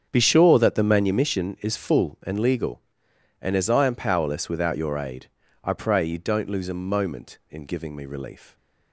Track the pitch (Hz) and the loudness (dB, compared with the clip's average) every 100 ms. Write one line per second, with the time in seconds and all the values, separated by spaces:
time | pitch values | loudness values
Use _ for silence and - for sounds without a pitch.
0 | _ 123 - 160 170 120 113 - 107 104 | _ 0 4 6 8 8 4 2 4 4
1 | 98 101 147 - 90 - 110 - - 147 | 4 0 0 -2 -4 -4 -6 -6 0 2
2 | 82 - - 101 120 127 80 62 _ _ | 2 -4 -6 -2 0 0 -4 -6 _ _
3 | _ _ _ _ 95 95 92 123 139 120 | _ _ _ _ -2 0 2 2 2 -2
4 | 113 90 76 76 - 82 85 71 78 73 | -2 0 0 -4 -4 -2 -2 -2 -4 -4
5 | 69 65 - _ _ _ - 95 113 101 | -6 -10 -16 _ _ _ -6 -4 0 0
6 | 82 85 107 107 - 101 92 90 92 101 | 0 -4 -2 -2 -2 -6 -4 -6 -2 -2
7 | 95 65 - - _ 78 73 85 80 73 | -2 -6 -14 -20 _ -14 -8 -8 -6 -10
8 | 69 69 62 52 - _ _ _ _ | -10 -10 -10 -14 -20 _ _ _ _